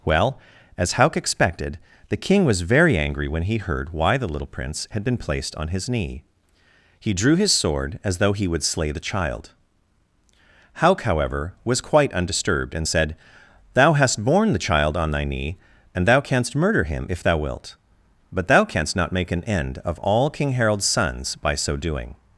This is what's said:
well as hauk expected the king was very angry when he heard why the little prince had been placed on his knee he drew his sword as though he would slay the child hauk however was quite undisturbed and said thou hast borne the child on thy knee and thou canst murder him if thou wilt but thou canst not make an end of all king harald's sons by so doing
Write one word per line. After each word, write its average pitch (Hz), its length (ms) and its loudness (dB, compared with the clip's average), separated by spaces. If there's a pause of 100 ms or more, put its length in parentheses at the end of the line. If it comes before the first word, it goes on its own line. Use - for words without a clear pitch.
well 92 360 2 (380)
as 90 160 0
hauk 147 220 4
expected 80 640 -2 (320)
the 104 80 -2
king 196 260 2
was 104 180 4
very 123 360 4
angry 73 300 0
when 80 160 -2
he 107 140 0
heard 76 360 -4
why 82 240 2
the 131 100 -4
little 73 200 -6
prince - 440 -8
had 104 120 -6
been 120 140 0
placed - 380 -6
on 82 140 -6
his 92 200 -4
knee 80 340 -6 (760)
he 110 140 -2
drew 113 220 2
his 196 180 2
sword 71 500 -2
as 95 140 -2
though 104 160 2
he 101 140 -2
would 82 160 -2
slay 78 280 -2
the 71 80 -6
child 73 520 -6 (1200)
hauk 180 260 2
however 76 520 -2 (100)
was 123 180 0
quite 147 320 2
undisturbed 85 600 -2
and 80 140 -4
said 78 300 0 (580)
thou 143 200 6
hast 135 300 2
borne 185 300 2
the 92 120 -2
child 76 320 2
on 80 140 0
thy 73 120 -2
knee 71 360 -4 (360)
and 90 120 2
thou 127 140 6
canst 127 340 -2
murder 165 280 2
him 71 260 -4
if 87 140 -6
thou 85 140 4
wilt 69 380 -6 (560)
but 92 160 -4
thou 180 180 6
canst 85 300 -4
not 85 180 0
make 90 180 -2
an 87 140 -2
end 71 340 -2
of - 200 -6
all 117 300 0
king 143 240 -4
harald's 107 320 0
sons 67 500 -2
by 73 200 -2
so 73 200 -2
doing 71 400 -4 (220)